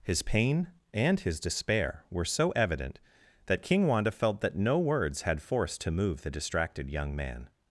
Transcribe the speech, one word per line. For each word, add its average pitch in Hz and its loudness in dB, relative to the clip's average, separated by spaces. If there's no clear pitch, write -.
His 92 0
pain 139 2
and 165 2
his 80 -2
despair - -2
were 87 -2
so - 0
evident, 80 0
that 92 2
King 190 4
Wanda 110 2
felt 107 0
that - -2
no 113 2
words 139 0
had 80 0
force 113 -2
to - -2
move 85 0
the 76 -4
distracted 73 -4
young 73 -2
man. 64 -6